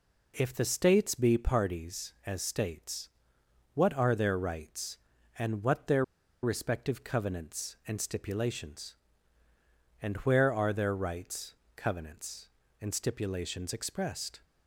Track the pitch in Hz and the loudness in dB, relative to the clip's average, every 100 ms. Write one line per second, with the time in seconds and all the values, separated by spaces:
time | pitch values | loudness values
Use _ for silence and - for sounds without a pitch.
0 | _ _ _ - 127 - 120 - 180 196 | _ _ _ -2 -2 0 -2 4 6 6
1 | - - 120 117 - 123 98 85 82 - | 4 2 4 6 4 2 2 -2 -8 -10
2 | - _ - 95 - - 95 78 - - | -12 _ -6 -4 -2 -2 -2 -4 -10 -10
3 | - _ _ _ _ _ _ - 190 139 | -10 _ _ _ _ _ _ 2 2 4
4 | 123 107 104 92 90 82 76 - - - | 2 4 4 2 0 -4 -8 -10 -10 -12
5 | _ _ _ - 113 110 113 147 - 139 | _ _ _ -4 -2 0 0 0 2 2
6 | 131 _ _ _ 120 104 - 117 - 123 | 2 _ _ _ -2 0 -2 -2 -2 -4
7 | - 120 101 90 80 - - - - 107 | -2 0 0 -4 -6 -10 -10 -10 -8 -6
8 | - 82 - 98 120 120 78 78 - - | -4 -6 -4 -2 -2 -2 -12 -12 -16 -16
9 | _ _ _ _ _ _ _ _ _ _ | _ _ _ _ _ _ _ _ _ _
10 | 107 98 131 131 135 107 107 104 101 98 | -6 -2 4 6 6 4 0 2 0 0
11 | 92 87 - - - _ _ - 113 90 | -2 -4 -8 -10 -12 _ _ -4 -4 -2
12 | 78 - - - - _ _ _ 107 - | -8 -12 -14 -14 -18 _ _ _ -6 -2
13 | - - 101 92 87 - 90 - - - | -2 -2 -4 -2 -4 -6 -6 -6 -6 -4
14 | 180 90 - - _ _ | -6 -6 -10 -12 _ _